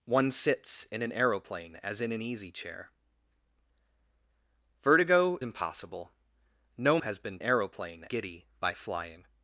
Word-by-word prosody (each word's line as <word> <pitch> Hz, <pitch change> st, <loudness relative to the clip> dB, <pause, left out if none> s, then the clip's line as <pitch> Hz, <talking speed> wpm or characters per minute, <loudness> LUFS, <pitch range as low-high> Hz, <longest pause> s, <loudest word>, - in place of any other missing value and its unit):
One 135 Hz, +2 st, +4 dB
sits 130 Hz, -, -1 dB
in 110 Hz, +2 st, -6 dB
an 115 Hz, -, -3 dB
aeroplane 95 Hz, -8 st, -1 dB
as 100 Hz, +3 st, -5 dB
in 115 Hz, -1 st, -1 dB
an 110 Hz, -1 st, -4 dB
easy 115 Hz, -6 st, -7 dB
chair. -, -, -11 dB, 1.9 s
Vertigo 180 Hz, +2 st, +6 dB
impossible. 90 Hz, -, -7 dB, 0.7 s
No 145 Hz, +6 st, +5 dB
has 105 Hz, -, -5 dB
been 95 Hz, -2 st, -10 dB
aeroplane 95 Hz, -8 st, -1 dB
giddy 95 Hz, -8 st, -6 dB
by -, -, 0 dB
flying. 85 Hz, 0 st, -8 dB
110 Hz, 120 wpm, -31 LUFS, 90-125 Hz, 1.9 s, Vertigo